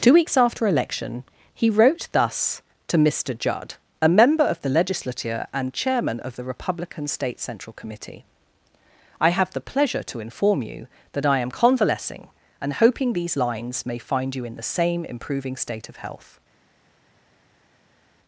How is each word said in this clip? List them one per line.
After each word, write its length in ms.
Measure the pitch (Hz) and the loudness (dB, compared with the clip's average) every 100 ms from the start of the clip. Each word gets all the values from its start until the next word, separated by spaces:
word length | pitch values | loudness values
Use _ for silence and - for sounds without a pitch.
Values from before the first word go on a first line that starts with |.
Two 120 | 233 | 8
weeks 220 | 330 320 | 6 6
after 300 | 269 240 - | 2 2 2
election 580 | 220 147 - - 113 117 - _ _ | 0 2 0 -6 -6 -8 -12 _ _
he 160 | - 226 | 0 2
wrote 380 | 208 240 339 - | 6 6 4 -2
thus 520 | 139 117 - - - _ _ - | 2 2 0 -4 -6 _ _ 0
to 100 | 160 | 4
Mister 380 | 151 - - | 4 2 -4
Judd, 400 | 113 127 95 - - _ _ | -2 -2 -4 -8 -16 _ _
a 80 | 160 | 4
member 340 | 185 254 311 | 6 6 6
of 160 | 294 - | 2 2
the 60 | 135 | 0
Legislature 760 | 139 190 - 127 - 113 113 - | 2 2 -2 -4 -6 -4 -6 -6
and 200 | 131 131 | -4 -4
Chairman 460 | - 262 262 156 113 | -4 -2 0 -2 -4
of 160 | 127 - | -6 -8
the 60 | |
Republican 640 | 123 123 - 170 175 - 147 | -8 -6 -6 -4 -8 -8 -8
State 320 | - 131 - | -4 -4 -4
Central 320 | - 110 - | -10 -10 -12
Committee: 520 | - 110 107 - 98 _ _ _ _ _ _ _ _ _ _ | -12 -12 -12 -14 -16 _ _ _ _ _ _ _ _ _ _
"I 100 | 165 | 0
have 240 | 175 185 | 2 -2
the 80 | - | -4
pleasure 400 | - 269 285 107 | -4 -2 0 -2
to 180 | - 120 | -6 -10
inform 440 | 110 - 202 175 | -10 0 0 0
you 240 | 113 117 120 _ _ | -4 -8 -14 _ _
that 140 | 139 143 | -2 0
I 100 | 135 | 0
am 140 | 123 | -2
convalescing 800 | - 240 262 185 107 - - - _ _ _ | 2 4 4 2 0 -6 -8 -16 _ _ _
and 140 | 143 | -6
hoping 380 | 139 254 - 254 | 4 4 4 -2
these 220 | 185 170 | -2 -4
lines 500 | 139 123 117 120 123 | -2 -2 -2 -6 -6
may 140 | 127 120 | -6 -6
find 380 | - 131 131 131 | -2 -2 -2 -4
you 80 | |
in 100 | 120 | -6
the 80 | 113 | -6
same 400 | - - 175 175 | -4 0 0 0
improving 540 | 165 120 - 139 131 127 | -4 -8 -4 -4 -4 -6
state 320 | - 113 - | -6 -8 -10
of 80 | - | -12
health. 420 | - - - _ _ _ _ _ _ _ _ _ _ _ _ _ _ _ _ _ _ _ | -12 -12 -18 _ _ _ _ _ _ _ _ _ _ _ _ _ _ _ _ _ _ _